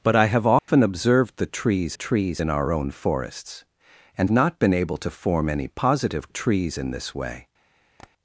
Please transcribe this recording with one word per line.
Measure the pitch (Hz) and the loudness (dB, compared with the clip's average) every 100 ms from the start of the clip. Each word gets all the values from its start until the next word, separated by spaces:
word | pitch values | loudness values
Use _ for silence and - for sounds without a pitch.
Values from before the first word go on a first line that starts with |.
But | 113 | 4
I | 110 | 4
have | 107 117 110 | 4 2 4
often | 127 - 147 | 2 4 4
observed | 107 87 117 127 117 - | 4 2 2 2 2 -4
the | |
trees | 90 - 123 95 82 | -6 -2 0 0 -2
trees | - - 113 95 80 | -6 -2 0 0 -2
in | 80 | -2
our | 71 71 | 0 0
own | 80 71 | -2 -4
forests, | - 101 71 58 - - - _ _ _ - _ - | -4 -2 -2 -6 -12 -18 -20 _ _ _ -20 _ -4
and | 104 | 2
not | 117 160 - | 2 2 2
been | 107 | 2
able | 90 85 76 | 2 -2 -4
to | - | -6
form | - 101 85 76 | -4 -2 0 0
any | 73 65 | -2 -6
positive | - 123 139 110 76 - | -2 0 0 -2 -6 -8
trees | - 127 98 85 73 | -6 -2 0 -2 -4
in | 65 | -8
this | 62 - | -8 -10
way. | 69 64 60 - _ _ _ _ _ - _ | -10 -10 -12 -18 _ _ _ _ _ -20 _